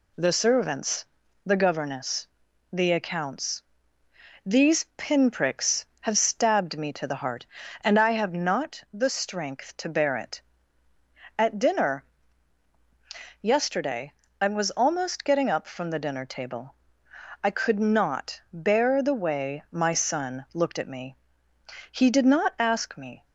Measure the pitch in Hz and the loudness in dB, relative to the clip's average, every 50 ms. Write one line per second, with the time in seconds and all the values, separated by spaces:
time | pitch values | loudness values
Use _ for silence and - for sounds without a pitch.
0 | _ _ _ - 165 175 170 - - 226 254 254 196 156 143 - - - - - | _ _ _ 0 0 2 2 4 4 4 4 4 2 0 -4 -4 -4 -6 -6 -6
1 | - _ _ _ _ _ _ _ _ 180 202 190 190 185 165 160 147 143 135 131 | -8 _ _ _ _ _ _ _ _ 0 2 4 4 4 4 2 -4 -4 -6 -8
2 | 123 - - - - _ _ _ _ _ _ _ _ _ - 180 180 175 170 165 | -6 -6 -6 -6 -8 _ _ _ _ _ _ _ _ _ -2 0 2 2 2 0
3 | - - 185 170 151 135 131 - - - - - _ _ _ _ _ _ _ _ | 0 -4 -6 -4 -4 -6 -6 -8 -8 -8 -8 -8 _ _ _ _ _ _ _ _
4 | _ _ _ - - - - - _ 190 202 262 277 302 320 - - _ _ - | _ _ _ -20 -20 -20 -20 -12 _ 2 4 6 6 6 4 2 -2 _ _ -14
5 | - - 302 277 269 247 - - 147 131 120 - - - - - - _ _ _ | -4 0 4 4 4 4 4 2 0 0 0 -2 -2 -2 -2 -2 -6 _ _ _
6 | - 226 214 - - - - _ 240 226 214 208 185 156 151 151 151 147 139 - | -4 -2 0 0 0 0 0 _ 2 4 4 2 0 -2 -6 -6 -6 -6 -6 -8
7 | 151 135 143 - 143 131 120 120 - _ - - - - - - - 220 208 214 | -6 -6 -6 -4 -4 -6 -6 -6 -12 _ -20 -18 -18 -16 -16 -2 2 4 6 6
8 | 220 226 226 220 214 185 170 175 175 180 190 240 302 - - - - _ - 202 | 6 4 2 0 -2 -2 -2 -2 0 0 0 0 -2 -6 -10 -20 -20 _ -4 -2
9 | 254 269 - - - - - 180 156 139 135 - - - - - - 170 151 160 | -2 0 0 -4 -8 -6 -6 -8 -6 -6 -8 -12 -14 -18 -16 -10 -10 -4 0 0
10 | 151 143 131 113 - _ - - _ _ _ _ _ _ _ _ _ _ _ _ | 2 2 0 -4 -6 _ -16 -20 _ _ _ _ _ _ _ _ _ _ _ _
11 | _ _ _ _ - - _ - 220 226 220 202 220 302 381 370 202 143 135 139 | _ _ _ _ -20 -10 _ 0 0 0 2 2 2 2 4 4 2 0 0 -2
12 | _ _ _ _ _ _ _ _ _ _ _ _ _ _ _ _ _ _ _ _ | _ _ _ _ _ _ _ _ _ _ _ _ _ _ _ _ _ _ _ _
13 | _ _ - - - - - _ - 202 254 294 - - - 190 143 139 123 117 | _ _ -18 -18 -18 -20 -20 _ 2 2 2 2 2 -2 -4 -4 -4 -4 -4 -4
14 | 131 147 _ _ _ _ _ _ 196 202 208 208 202 196 - - 240 294 339 359 | -8 -10 _ _ _ _ _ _ -2 -2 0 -2 -2 -2 0 2 2 2 2 0
15 | 359 349 - - - - 285 277 277 226 165 156 - - - - 175 170 160 151 | -2 -4 -6 -4 2 2 2 2 4 2 0 -2 -2 -6 -8 -8 -6 -4 -4 -4
16 | 143 147 139 131 131 131 - - 127 123 127 117 131 139 _ _ _ _ _ _ | -4 -4 -6 -6 -8 -8 -8 -10 -8 -8 -8 -10 -10 -12 _ _ _ _ _ _
17 | _ _ - - - - - _ - 208 208 - - - 220 202 214 214 214 220 | _ _ -20 -20 -18 -18 -10 _ -2 -2 0 0 0 0 2 2 4 4 4 4
18 | 196 156 135 - - - - - _ _ - 165 160 208 208 220 233 254 269 277 | 2 2 -2 -6 -6 -10 -16 -16 _ _ -14 -4 0 2 4 4 4 4 2 2
19 | 269 285 285 226 180 160 147 143 135 135 143 147 - _ - 170 165 165 165 165 | 2 0 0 0 0 -2 0 -2 -2 -4 -6 -8 -12 _ -4 0 0 0 2 0
20 | - - 165 151 135 127 127 131 135 _ - 170 170 - - - - - 135 127 | -2 -2 -2 -4 -4 -4 -6 -10 -12 _ -2 -2 -2 -2 -2 -8 -8 -8 -8 -12
21 | 131 131 131 _ _ _ _ _ _ _ _ _ _ - - - - - - - | -12 -14 -16 _ _ _ _ _ _ _ _ _ _ -20 -20 -20 -20 -14 0 2
22 | 262 254 226 277 247 262 277 311 392 392 - - 233 226 226 220 - _ - 156 | 4 6 6 6 6 6 6 6 4 0 0 0 0 0 0 -2 -4 _ -12 -14
23 | 135 127 123 - _ _ | -14 -14 -16 -18 _ _